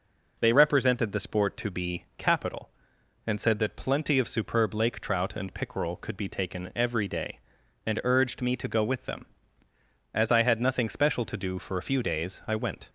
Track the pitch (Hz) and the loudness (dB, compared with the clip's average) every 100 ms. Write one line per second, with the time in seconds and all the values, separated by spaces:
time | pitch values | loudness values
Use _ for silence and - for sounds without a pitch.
0 | _ _ _ _ 113 120 147 143 120 123 | _ _ _ _ 4 6 6 6 4 2
1 | 107 101 - 107 101 - 104 90 87 87 | 0 0 0 2 2 0 -4 -2 -4 -4
2 | - - - 170 - - - _ _ _ | -8 -2 0 2 -2 -6 -14 _ _ _
3 | _ _ - 107 117 107 107 - - 139 | _ _ -4 0 2 2 0 -2 0 0
4 | - 135 120 - - 117 107 107 117 - | 2 0 2 -2 0 0 0 2 0 -2
5 | - 92 95 98 95 - - 95 85 85 | -2 0 0 -2 -6 -6 -6 -2 -4 -4
6 | - 101 98 - 95 90 90 - 120 117 | -8 -6 -4 -2 -4 -4 -6 -2 0 0
7 | 101 82 78 - _ _ _ _ - 104 | -2 -4 -6 -10 _ _ _ _ -4 0
8 | 123 127 131 - 123 123 113 113 110 127 | 2 2 2 -2 -2 -2 -2 0 0 -2
9 | - - - _ _ _ _ _ _ _ | -4 -8 -12 _ _ _ _ _ _ _
10 | _ - 110 117 117 113 127 131 113 - | _ -2 4 4 4 2 0 0 -2 0
11 | 147 - 117 101 95 92 - 92 - 135 | 0 0 -4 -4 -4 -4 -4 -6 -2 -2
12 | 92 78 87 - - 110 117 - - | 0 -2 -4 -6 -4 -2 -2 -6 -12